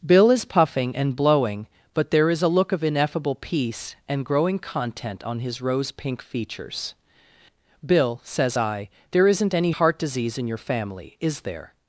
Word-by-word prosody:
Bill 190 +8 +8
is 250 -3 +3
puffing 135 -8 +2
and 140 0 -1
blowing, 125 -7 +2 0.3
but 155 -2 -1
there 155 0 +5
is 170 -1 0
a 175 - +5
look 185 +3 +2
of 180 -4 -1
ineffable 150 -1 0
peace 125 -10 -4
and 140 -1 -3
growing 155 +8 +1
content 115 - -7
on 115 0 -5
his 125 0 -6
rose 130 +1 -1
pink 130 -4 -7
features. 115 -4 -7 0.9
"Bill," 135 -8 +3
says 125 -1 -1
I, 105 -4 -2 0.2
"there 185 +2 +6
isn't 200 -1 +3
any 170 0 +2
heart 165 -1 +2
disease 130 -6 -3
in 120 - -3
your 115 0 -4
family, 100 -6 -6
is 160 -3 -2
there? - - -10
140 Hz, 170 wpm, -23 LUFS, 120-165 Hz, 0.9 s, Bill